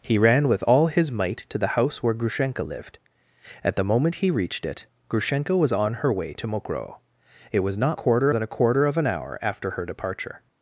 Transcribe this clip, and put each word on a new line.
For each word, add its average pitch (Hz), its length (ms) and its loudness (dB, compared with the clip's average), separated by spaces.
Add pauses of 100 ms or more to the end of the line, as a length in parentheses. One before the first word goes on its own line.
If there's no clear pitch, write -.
He 113 160 2
ran 117 300 4
with 110 160 0
all 143 240 4
his 160 240 0
might 101 380 -4
to - 80 -8
the 104 100 0
house 127 340 -2
where 117 120 0
Grushenka 117 500 -2
lived. 73 380 -10 (640)
At - 120 0
the 98 80 0
moment 123 320 2
he 190 160 0
reached 98 340 -2
it, 71 200 -8 (240)
Grushenka 143 480 0
was 147 160 2
on 107 220 0
her 123 180 0
way 82 200 -4
to - 140 -8
Mokroe. 82 520 -6 (520)
It 104 80 4
was 95 180 0
not 135 220 0
quarter 127 380 2
than 113 100 0
a 110 60 -4
quarter 131 380 2
of 147 120 0
an 156 80 0
hour 71 360 -4
after 101 300 -4
her 90 140 -6
departure. - 560 -8 (200)